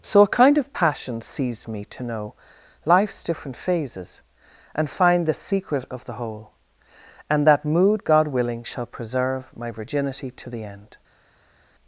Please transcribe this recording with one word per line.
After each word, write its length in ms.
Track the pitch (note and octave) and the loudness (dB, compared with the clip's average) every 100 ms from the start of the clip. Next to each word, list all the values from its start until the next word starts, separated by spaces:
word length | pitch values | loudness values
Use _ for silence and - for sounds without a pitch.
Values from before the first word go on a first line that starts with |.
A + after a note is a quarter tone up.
So 200 | - G3+ | 4 6
a 40 | G3+ | 6
kind 300 | - C4 D4 | 6 6 4
of 160 | - | 0
passion 500 | - E3 C#3 - A#2 | 0 0 0 -6 -6
seized 460 | - - B2+ A#2 - | -4 -2 -2 -4 -6
me 180 | G#2+ G#2 | -8 -10
to 180 | - | -10
know 300 | A#2+ A2+ G#2+ _ - - - _ | -6 -6 -8 _ -20 -20 -20 _
Life's 400 | D#3 F3+ G#3 - | 4 4 4 -4
different 320 | - E3 - - | -4 -4 -6 -8
phases 680 | - F3 C#3 F#2+ F2+ - _ _ _ - _ | -2 -2 -2 -8 -12 -16 _ _ _ -20 _
and 140 | - D3+ | -4 -4
find 380 | - F3+ F3 D#3+ | 2 4 4 2
the 80 | |
secret 500 | D#3+ - G3 - C#3 A#2+ | 0 0 -2 -2 -4 -4
of 140 | B2+ | -12
the 80 | - | -10
whole; 400 | A2 A#2 G#2+ A2 _ _ _ _ - - - - | -8 -8 -8 -14 _ _ _ _ -20 -20 -20 -2
and 160 | D3+ D3 | 4 6
that 160 | C#3+ | 6
mood, 400 | D3+ E3 F#3+ G#3+ | 4 2 2 2
God 240 | - D#3 D3+ | 4 4 4
willing, 340 | B2+ A#2+ A#2 | 0 -2 -4
shall 240 | A#2 - A#2+ | -6 -6 -8
preserve 680 | - A2+ B2+ B2+ C3 B2+ - | -8 -4 -2 -2 -4 -8 -10
my 160 | A#2 | -10
virginity 580 | A2 A2 C#3+ C#3 C3 C3 | -8 -4 -2 -2 -4 -10
to 200 | - - | -10 -10
the 120 | A#2+ | -8
end. 360 | G#2+ G2+ G#2 - _ _ _ _ _ _ _ _ | -8 -12 -18 -20 _ _ _ _ _ _ _ _